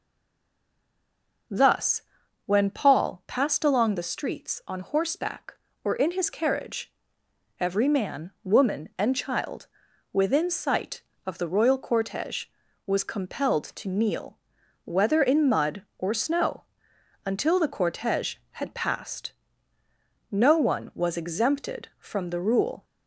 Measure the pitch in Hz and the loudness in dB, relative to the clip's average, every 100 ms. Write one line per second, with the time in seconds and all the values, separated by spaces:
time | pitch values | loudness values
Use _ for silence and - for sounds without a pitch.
0 | _ _ _ _ _ _ _ _ _ _ | _ _ _ _ _ _ _ _ _ _
1 | _ _ _ _ _ 196 262 - - - | _ _ _ _ _ 4 4 4 -2 -4
2 | _ _ _ _ - 202 202 - 285 240 | _ _ _ _ 2 2 2 4 6 6
3 | - 180 - 247 294 - 302 262 226 180 | 2 -4 -8 -2 0 2 2 4 2 0
4 | 175 - 269 151 - - - 185 180 302 | -4 -4 -4 -4 -6 -8 -6 -8 -2 -2
5 | 330 - 131 - - - _ _ 202 - | -2 -4 -6 -8 -16 -20 _ _ -4 0
6 | 302 359 - - 311 165 - - - _ | 0 0 -4 0 0 0 -4 -12 -12 _
7 | _ _ _ _ _ _ 180 190 277 294 | _ _ _ _ _ _ -2 2 2 2
8 | 180 135 170 _ 185 220 247 139 156 - | 0 -6 -12 _ 2 4 4 0 -8 -2
9 | 220 262 - 214 - - - _ _ _ | 0 0 -2 -4 -4 -10 -14 _ _ _
10 | _ 196 190 277 349 - - - - - | _ 0 2 2 2 -2 0 -2 -2 -12
11 | _ _ - 175 170 190 240 262 - 226 | _ _ -10 -6 -2 2 2 2 0 -2
12 | 220 - - - - _ _ _ - 196 | 0 -6 -6 -8 -12 _ _ _ -2 -2
13 | - 202 185 - 277 160 - - 196 185 | -2 -6 -6 -2 0 0 -2 -10 -4 0
14 | 220 160 - _ _ _ _ _ - 175 | 0 -2 -8 _ _ _ _ _ -4 0
15 | 214 311 - 294 285 180 151 180 _ _ | 2 4 4 4 4 2 0 -4 _ _
16 | 190 226 - 339 - - _ _ _ _ | -4 -2 -2 0 0 -4 _ _ _ _
17 | _ _ 196 196 302 359 330 - 175 - | _ _ -6 -2 2 2 0 0 -2 0
18 | 240 135 - - _ - - - 180 120 | -2 -2 -4 -10 _ -10 -8 -4 -4 -4
19 | - - - _ _ _ _ _ _ _ | -6 -12 -12 _ _ _ _ _ _ _
20 | _ _ _ 202 240 320 233 123 - 170 | _ _ _ 2 4 4 2 0 -6 -4
21 | 175 165 165 165 247 285 - - - _ | -2 -2 -6 0 0 0 -4 -10 -12 _
22 | - 202 180 175 190 240 165 - _ _ | -6 -6 -4 -2 2 2 0 -4 _ _